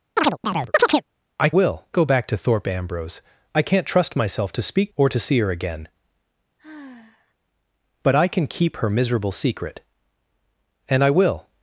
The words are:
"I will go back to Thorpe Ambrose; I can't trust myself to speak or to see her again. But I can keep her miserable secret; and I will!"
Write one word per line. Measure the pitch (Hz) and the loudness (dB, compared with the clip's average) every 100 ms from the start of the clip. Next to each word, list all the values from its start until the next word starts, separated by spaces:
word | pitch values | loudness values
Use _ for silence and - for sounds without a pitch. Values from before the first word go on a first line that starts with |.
| _ - 294 160 220 180 117 622 480 151 - _ _ - | _ 0 0 0 -2 -2 0 0 2 0 -2 _ _ -2
"I | 147 | 2
will | 170 170 80 _ | 4 2 -2 _
go | - | 0
back | 143 135 - | 2 2 0
to | 104 | -2
Thorpe | - 110 101 | 0 0 -2
Ambrose; | 92 90 87 82 - _ _ _ | -6 -6 -6 -6 -10 _ _ _
I | 156 | -2
can't | - 190 - | 0 -2 2
trust | 185 175 135 | 0 0 -2
myself | 107 - 98 | -2 -2 -4
to | - | -2
speak | - - 202 - | 0 0 -2 0
or | 135 | 0
to | 117 | 2
see | - 131 | 2 2
her | 101 | 0
again. | 87 90 80 78 _ _ _ _ _ _ _ 311 302 269 240 220 _ _ _ _ _ _ _ _ _ | -2 -6 -8 -12 _ _ _ _ _ _ _ -20 -20 -18 -20 -20 _ _ _ _ _ _ _ _ _
But | 139 131 | 2 2
I | 185 | 2
can | - 147 | 0 -2
keep | - 170 - | 0 -2 0
her | 107 | -2
miserable | 107 123 120 101 | 0 0 0 0
secret; | - 135 - 80 - _ _ _ _ _ _ _ _ _ _ - | 0 -2 -2 -10 -12 _ _ _ _ _ _ _ _ _ _ -2
and | 131 | 2
I | 139 | 4
will!" | 151 185 82 _ _ | 4 2 -2 _ _